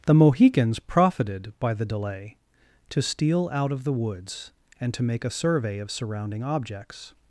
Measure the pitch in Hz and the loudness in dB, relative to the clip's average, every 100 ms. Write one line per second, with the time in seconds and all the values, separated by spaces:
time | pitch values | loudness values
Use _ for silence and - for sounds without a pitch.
0 | - 151 156 131 254 202 113 113 - 170 | 6 8 8 8 6 6 0 -2 0 2
1 | 185 - 107 95 104 - 123 107 110 107 | 4 2 -4 -4 -12 -6 -4 -2 -4 -4
2 | 101 98 104 _ _ _ _ _ _ - | -6 -8 -14 _ _ _ _ _ _ -4
3 | - - 151 175 180 143 139 139 135 127 | -4 -2 0 0 -2 -2 -2 -2 -2 -2
4 | 113 92 92 - - _ _ _ 123 - | -2 -6 -12 -16 -16 _ _ _ -6 -2
5 | 120 117 123 - 165 165 110 101 104 - | -2 -2 -4 -2 0 0 -2 -6 -8 -8
6 | 113 104 104 107 131 151 113 101 - - | -6 -6 -6 -6 -4 -4 -6 -12 -14 -18
7 | - _ _ | -20 _ _